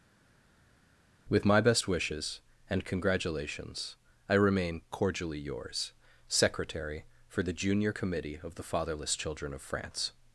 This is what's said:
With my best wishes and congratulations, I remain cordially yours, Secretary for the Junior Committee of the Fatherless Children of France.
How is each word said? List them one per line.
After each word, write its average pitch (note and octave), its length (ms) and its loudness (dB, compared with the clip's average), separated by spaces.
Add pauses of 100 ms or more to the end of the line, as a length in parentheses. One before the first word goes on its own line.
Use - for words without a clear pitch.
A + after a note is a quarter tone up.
(1300)
With G#2 140 4
my G#2 160 8
best A2+ 300 4
wishes D#2+ 500 -2 (300)
and F#2+ 160 0
congratulations, F2+ 1120 -2 (320)
I G2+ 60 6
remain F#2+ 440 4 (100)
cordially E2+ 480 -2
yours, - 540 -6 (340)
Secretary D#2 800 0 (240)
for - 140 -2
the F2+ 100 0
Junior G2+ 400 2
Committee D2+ 540 -4
of E2+ 100 -10
the - 80 -12
Fatherless D#2+ 540 -2
Children D2+ 360 -6
of C2+ 100 -10
France. - 500 -6 (220)